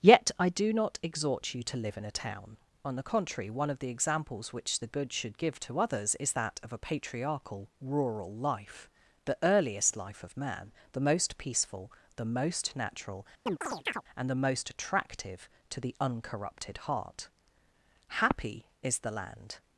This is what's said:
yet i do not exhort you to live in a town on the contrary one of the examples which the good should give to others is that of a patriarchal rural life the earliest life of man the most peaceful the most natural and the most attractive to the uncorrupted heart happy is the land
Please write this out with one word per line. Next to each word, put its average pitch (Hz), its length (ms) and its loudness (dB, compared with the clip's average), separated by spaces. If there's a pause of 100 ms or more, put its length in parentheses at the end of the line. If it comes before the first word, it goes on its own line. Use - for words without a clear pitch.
yet 214 360 12
i 180 100 6
do 208 240 2
not 220 300 0
exhort 151 500 -2
you 123 100 -6
to - 140 -4
live 110 180 -2
in 104 100 -8
a 107 120 -8
town 104 400 -8 (260)
on 135 120 -2
the 131 80 -4
contrary 151 480 -2
one 143 180 0
of 139 80 -2
the 131 120 -4
examples 127 600 -2
which - 300 -4
the 117 80 -4
good 139 240 -2
should - 260 -6
give 160 240 0
to 139 200 -2
others 110 400 0
is 139 120 0
that 110 300 -2
of 117 80 -12
a 117 80 -8
patriarchal 127 920 -4 (120)
rural 123 520 0
life 113 560 -4 (360)
the - 180 0
earliest 156 540 4
life 98 260 -8
of - 140 -10
man 123 340 -4 (220)
the 131 80 -2
most 151 360 4
peaceful 104 540 -4 (240)
the 117 100 -4
most 127 520 0
natural 101 500 -6 (880)
and 127 140 -2
the 131 60 2
most 131 340 2
attractive - 800 -4 (220)
to 131 100 -6
the 123 200 -4
uncorrupted 113 760 -4
heart - 540 -4 (800)
happy 113 560 0 (160)
is 127 160 0
the 113 120 -4
land 104 500 -10 (160)